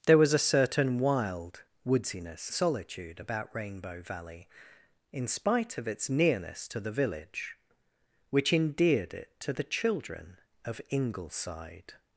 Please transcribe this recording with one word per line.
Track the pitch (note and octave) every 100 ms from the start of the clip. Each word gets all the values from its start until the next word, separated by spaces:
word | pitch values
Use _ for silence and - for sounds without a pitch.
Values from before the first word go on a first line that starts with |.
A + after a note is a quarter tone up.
| -
There | D#3+
was | D3+
a | D3
certain | - C#3+ B2+ - C3+ B2
wild | C#3 C#3 G#2 F2+ E2+ - - _
woodsiness | B2 C3 - F#2 E2+ D#2+ -
solitude | - F3 B2 - - E2+ E2
about | G#2+ A2 A2 A#2
Rainbow | G#2 G2 F#2 F2
Valley, | F2 F#2 E2+ E2+ - - - - _ _ _
in | C#3 A#2+
spite | - G3+ A#3+ A3+ -
of | A2+
its | G#2 -
nearness | C3+ E3 G#2+ E2 E2 -
to | A#2
the | G#2
village, | A2+ B2+ D#2 D#2 - - - _ _ _ _ _ _ _
which | C#3 C#3
endeared | E3 D#3 C#3 E3+ B2+ F2
it | - - _
to | -
the | C3+
children | - - A3+ F#3+ - E2 E2+ F2+ _ _ -
of | A2 -
Ingleside. | C#3 B2+ F#2+ D#2+ - - D#2+ E2 E2+ - - _